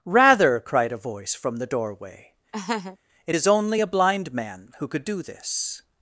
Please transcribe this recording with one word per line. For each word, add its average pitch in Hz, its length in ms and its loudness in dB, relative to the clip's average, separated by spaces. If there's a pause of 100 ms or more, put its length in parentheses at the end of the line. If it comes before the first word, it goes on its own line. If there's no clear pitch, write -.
"Rather," 202 540 6
cried 117 320 0
a 120 60 -8
voice 101 360 -8
from 120 240 -6
the 123 100 -6
doorway, 104 680 -8 (920)
"it 160 100 0
is 165 140 2
only 214 340 2
a 214 80 0
blind 190 460 0
man 107 460 -10
who 147 80 -6
could 135 180 -6
do 202 180 -6
this. - 600 -10 (180)